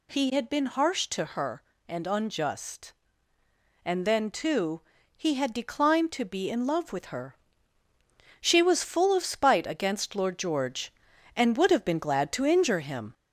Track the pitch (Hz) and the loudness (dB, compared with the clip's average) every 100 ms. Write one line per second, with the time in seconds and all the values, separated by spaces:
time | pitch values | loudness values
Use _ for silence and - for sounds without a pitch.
0 | _ 277 262 269 233 294 262 - 311 370 | _ -2 0 0 0 -2 -2 0 0 0
1 | - - 156 - 139 120 _ _ - 170 | -4 -4 -4 -4 -4 -6 _ _ -10 -6
2 | 170 208 214 - 147 - - - - _ | -2 -2 -2 -2 -4 -4 -12 -14 -20 _
3 | _ _ _ _ _ _ _ _ - 180 | _ _ _ _ _ _ _ _ -4 -2
4 | 180 220 214 - 320 277 160 165 _ _ | 0 0 -2 -4 -2 0 0 -4 _ _
5 | _ _ 320 262 269 240 226 - 294 320 | _ _ -2 0 -2 -4 -8 0 4 4
6 | 330 - 214 190 185 240 247 320 330 185 | 0 -4 -6 -4 -4 -2 -2 -2 -4 -10
7 | - 131 131 _ _ _ _ _ _ _ | -8 -10 -10 _ _ _ _ _ _ _
8 | _ _ _ _ - 339 349 349 - 330 | _ _ _ _ 4 6 6 4 0 2
9 | 381 381 339 - 269 196 - 156 196 208 | 4 2 0 2 4 4 0 -4 -2 -2
10 | - 202 190 180 185 147 127 131 - _ | -6 -2 -2 -2 -2 -2 -2 -6 -12 _
11 | _ _ - - 233 233 392 311 - 165 | _ _ -12 0 2 4 4 4 2 -2
12 | 151 139 170 - 277 349 349 180 139 131 | 0 0 0 0 2 4 4 0 -2 -8
13 | 110 - _ | -10 -16 _